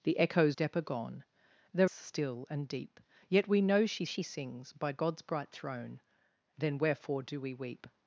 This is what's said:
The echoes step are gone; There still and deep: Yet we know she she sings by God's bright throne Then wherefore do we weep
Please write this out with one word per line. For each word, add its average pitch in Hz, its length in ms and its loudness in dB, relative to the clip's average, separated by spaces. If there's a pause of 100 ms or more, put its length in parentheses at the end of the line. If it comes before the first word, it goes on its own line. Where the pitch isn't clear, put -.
The 160 140 2
echoes 165 400 4
step 147 260 -2
are 170 60 0
gone; 127 420 -8 (480)
There 180 180 4
still 131 600 -6
and 143 180 -4
deep: - 320 -8 (280)
Yet 196 200 4
we 202 140 6
know 202 240 6
she 185 200 -4
she 175 180 -6
sings 127 500 -10
by 147 200 -4
God's 160 300 -2
bright 151 300 -6
throne 123 480 -10 (560)
Then 143 220 -2
wherefore 143 440 0
do 143 180 -8
we 131 140 -6
weep 123 340 -10 (200)